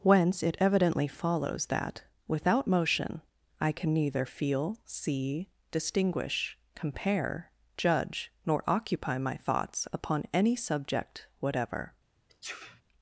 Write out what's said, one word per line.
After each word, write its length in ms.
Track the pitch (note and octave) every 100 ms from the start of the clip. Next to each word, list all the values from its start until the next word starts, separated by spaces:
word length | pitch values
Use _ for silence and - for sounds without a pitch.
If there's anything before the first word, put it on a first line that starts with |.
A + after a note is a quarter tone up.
Whence 380 | F#3+ G3 F3 -
it 160 | E3+ -
evidently 480 | F#3+ G3 F3 - C#3+
follows, 600 | - E3+ E3+ D3 - -
that, 340 | - - - - _ -
without 380 | D#3 F3+ F3+
motion, 560 | - F3+ D#3+ - - D#3+ _ _ _ _
I 120 | D#3
can 220 | - D#3+
neither 320 | D#3+ D3 C3+
feel, 540 | C3 - D3 C3+ D#3+ A3 -
see, 640 | - - C3+ C3+ D3 F#3+ _ _
distinguish, 880 | D#3+ - G3 F#3+ D#3 - - - - _
compare, 800 | - D3+ - G3 G3+ - - - _ _ -
judge, 520 | F3 D#3 - - - _
nor 180 | - D3+ -
occupy 500 | F#3+ - E3 - C3
my 200 | C3 D3+
thoughts 500 | - B2+ - - -
upon 300 | - - D3+ -
any 200 | F3+ G#3+
subject 760 | A#3+ - D3+ C#3 B2+ - - - _
whatever. 540 | C3+ C#3 A#2 - - _ _ _ _ _ - - - - _ _